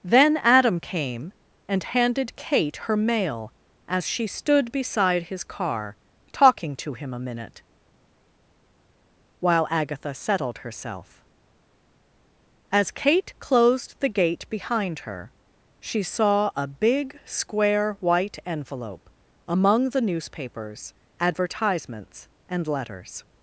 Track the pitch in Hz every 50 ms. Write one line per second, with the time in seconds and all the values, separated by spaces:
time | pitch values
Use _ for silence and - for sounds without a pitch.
0 | - 180 226 254 285 302 302 311 - 240 254 262 254 240 180 170 - - - 165
1 | 147 127 120 117 135 180 - _ _ _ _ _ _ - 202 190 - - - 247
2 | 240 240 233 269 262 233 - - - - 302 233 160 147 - - - - 214 214
3 | 214 226 233 220 196 156 120 113 110 107 _ _ _ _ _ _ _ - 185 185
4 | 175 - - - 233 208 - - - 294 294 285 254 233 - 277 254 - - 233
5 | 196 185 180 180 170 - 190 180 - - - - 190 156 123 110 107 104 101 _
6 | _ _ _ _ _ _ - - 285 262 - - - 151 139 - - 156 123 110
7 | 151 135 127 123 127 127 117 117 113 104 _ - _ _ _ _ _ _ _ _
8 | _ _ _ _ _ _ _ _ _ _ _ _ _ _ _ _ _ _ _ _
9 | _ _ _ _ _ _ _ _ 175 180 170 165 160 - 165 160 151 139 147 -
10 | - 143 131 - - - 208 180 151 123 117 - - 120 - - - 123 101 92
11 | 85 _ _ _ _ _ _ _ _ _ _ _ _ _ _ _ _ _ _ _
12 | _ _ _ _ _ _ _ _ _ _ _ _ _ _ - 202 196 - - -
13 | - 277 311 370 - - - - - - 277 240 233 240 254 254 - - - _
14 | - 262 196 208 180 165 175 - - _ 226 202 - - 240 220 202 185 160 -
15 | - - 101 90 87 113 _ _ _ _ _ _ _ _ _ _ - - - 220
16 | 185 - - - 220 208 202 202 208 208 - - 139 139 139 - 214 226 254 285
17 | 294 262 - - _ - - - - - - 208 208 208 208 208 208 214 202 -
18 | 190 175 175 175 190 208 - - _ 180 170 151 139 - 143 127 120 107 95 -
19 | _ - _ _ _ _ _ _ _ - 170 185 190 196 214 240 262 262 233 277
20 | 240 202 175 165 - - - - 139 120 _ 117 107 107 107 - - - _ _
21 | _ _ _ _ 175 180 170 - 185 175 - - 226 208 185 165 - - 117 107
22 | 95 _ - - - _ _ _ _ - 180 175 165 151 147 139 120 - 104 92
23 | 95 - - - - _ _ _